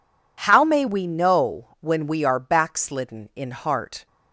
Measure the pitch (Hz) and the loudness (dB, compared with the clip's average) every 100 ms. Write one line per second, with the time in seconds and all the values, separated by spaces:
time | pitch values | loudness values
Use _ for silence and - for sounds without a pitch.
0 | _ _ _ - - 220 311 294 262 202 | _ _ _ -8 4 4 6 2 0 -2
1 | 175 165 180 180 120 82 - _ 156 160 | -4 0 2 4 2 -4 -14 _ -4 -2
2 | 151 160 139 131 131 165 160 - - 135 | -2 -2 0 0 0 0 0 -4 -6 -8
3 | 127 110 104 - 131 117 156 131 - - | -8 -12 -16 -12 -12 -8 -4 -4 -4 -16
4 | _ _ _ | _ _ _